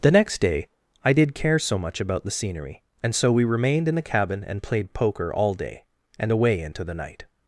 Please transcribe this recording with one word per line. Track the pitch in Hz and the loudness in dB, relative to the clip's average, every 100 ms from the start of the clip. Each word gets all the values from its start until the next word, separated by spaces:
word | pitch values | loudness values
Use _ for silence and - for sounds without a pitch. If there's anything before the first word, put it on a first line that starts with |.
The | 143 | 6
next | 190 214 - | 6 4 0
day | 92 76 - _ _ _ | 0 0 -6 _ _ _
I | 131 | 0
did | 143 147 | 4 2
care | - 156 156 | 0 0 0
so | - 98 | 0 -2
much | 87 - | -4 -4
about | 98 92 | -4 -4
the | 101 | -4
scenery, | - 104 82 69 - _ _ | -6 -6 -8 -10 -16 _ _
and | 117 | -4
so | - 127 | 2 4
we | 120 | 4
remained | 117 117 131 151 160 | 4 2 2 2 0
in | |
the | 165 | -2
cabin | 151 107 95 98 | 0 0 0 -4
and | 92 98 | -6 -8
played | - 110 98 | -4 -4 -4
poker | - 110 - 85 | -2 -2 0 -4
all | - 104 | 0 -2
day, | 95 67 - _ _ _ - | -2 -8 -10 _ _ _ -6
and | 110 | -2
away | 110 120 98 | 2 2 0
into | 78 76 | -4 -8
the | 87 | -8
night. | 82 71 - - _ | -8 -12 -14 -20 _